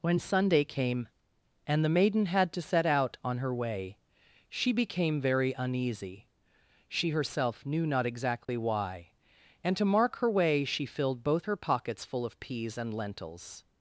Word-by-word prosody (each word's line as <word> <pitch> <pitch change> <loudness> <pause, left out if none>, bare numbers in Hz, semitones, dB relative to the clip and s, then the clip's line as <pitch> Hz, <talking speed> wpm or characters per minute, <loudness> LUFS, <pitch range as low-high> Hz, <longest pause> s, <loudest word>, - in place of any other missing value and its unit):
When 175 +1 +3
Sunday 190 -5 +3
came, 125 -4 -2 0.6
and 150 +1 +3
the 155 +2 +2
maiden 210 +4 +5
had 185 -1 +3
to 180 - -3
set 165 0 +1
out 140 -5 +2
on 125 -1 -3
her 130 0 -2
way, 105 -5 -4 0.5
she 250 - 0
became 180 -10 0
very 130 -1 +2
uneasy, 120 -6 -4 0.6
she 170 - 0
herself 145 -6 -1
knew 160 +4 -1
not 130 -5 +1
exactly 120 0 -3
why, 100 -6 -3 0.5
and 180 +3 +1
to 210 - 0
mark 210 +5 +4
her 240 -2 +3
way 165 -8 +4
she 140 +2 -1
filled 130 -3 -2
both 150 - 0
her 210 -1 -1
pockets 120 - -2
full 125 -2 -4
of - - -14
peas 115 -3 -6
and 115 -2 -5
lentils. 95 -5 -9
135 Hz, 165 wpm, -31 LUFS, 120-170 Hz, 0.6 s, maiden